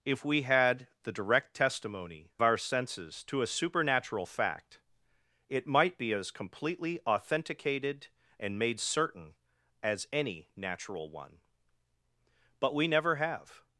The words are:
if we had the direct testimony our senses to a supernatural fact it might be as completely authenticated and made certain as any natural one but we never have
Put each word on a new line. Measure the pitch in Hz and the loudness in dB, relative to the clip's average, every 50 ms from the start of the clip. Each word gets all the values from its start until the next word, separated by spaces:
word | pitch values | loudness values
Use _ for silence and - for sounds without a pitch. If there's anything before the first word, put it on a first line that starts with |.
| _ | _
if | 143 135 - - | -2 -2 -2 0
we | 143 147 151 | 0 0 0
had | 135 127 135 131 127 123 127 127 127 _ _ _ _ | 4 6 6 8 8 6 4 2 -4 _ _ _ _
the | 120 | -6
direct | 110 107 101 101 117 139 - _ _ | -6 -4 2 4 4 4 4 _ _
testimony | - 139 131 - - - 113 101 95 90 85 82 78 80 _ _ - | 2 2 2 2 -2 -8 -8 -8 -8 -10 -10 -12 -16 -18 _ _ 4
our | 117 117 113 | 4 4 4
senses | 110 - - 135 127 127 123 - - 87 78 - - - | 4 0 -2 -2 -2 -2 -4 -8 -10 -10 -12 -12 -14 -10
to | - - 135 | -4 -2 -2
a | 120 | -2
supernatural | - - - 160 175 - 170 156 143 131 127 - - 117 101 90 | -2 -2 -2 -4 0 0 0 2 4 2 2 0 -2 -6 -6 -6
fact | - - - 110 95 78 - _ _ - _ _ _ _ _ _ _ _ _ _ _ _ _ _ _ | -6 -2 -2 -2 -2 -2 -6 _ _ -20 _ _ _ _ _ _ _ _ _ _ _ _ _ _ _
it | 135 131 - | -4 -4 -2
might | 151 139 143 170 185 180 | 2 4 4 4 4 0
be | - 123 113 | -4 -2 -2
as | 107 101 92 - | -2 -2 -2 -6
completely | - - 104 90 - - 147 156 175 - 165 165 175 165 _ | -8 -10 -12 -12 -8 -6 -6 -6 -4 -4 -4 -6 -6 -2 _
authenticated | 117 107 101 - - 156 156 160 - 160 - - 147 139 139 135 139 143 143 - - _ _ _ _ _ - | 2 2 2 2 0 -2 -2 -2 -4 -10 -4 -2 -2 -2 0 -2 -4 -6 -6 -14 -20 _ _ _ _ _ -8
and | 104 101 101 104 | -6 -6 -2 0
made | 113 117 117 - | 0 0 0 -2
certain | - - - 151 160 - - 87 82 76 - _ _ _ _ _ _ _ _ _ | -4 -2 0 0 0 -2 -4 -14 -18 -18 -20 _ _ _ _ _ _ _ _ _
as | - 107 107 95 - _ | -2 -2 -2 -2 -4 _
any | - 147 147 123 87 80 78 _ _ | -2 -2 -2 -2 -6 -8 -14 _ _
natural | 101 98 95 90 - - - 101 85 78 78 | -8 -6 -6 -6 -6 -8 -10 -8 -10 -10 -10
one | 78 76 69 71 - _ _ _ _ _ _ _ _ _ _ _ _ _ _ _ _ _ _ _ _ _ _ _ _ _ | -12 -14 -16 -16 -20 _ _ _ _ _ _ _ _ _ _ _ _ _ _ _ _ _ _ _ _ _ _ _ _ _
but | 135 131 147 | -2 0 2
we | 147 156 | 0 0
never | 165 156 156 156 170 160 | 4 4 4 4 2 0
have | 143 156 165 151 92 71 - - - _ _ _ | 0 -2 -2 -4 -8 -10 -16 -20 -20 _ _ _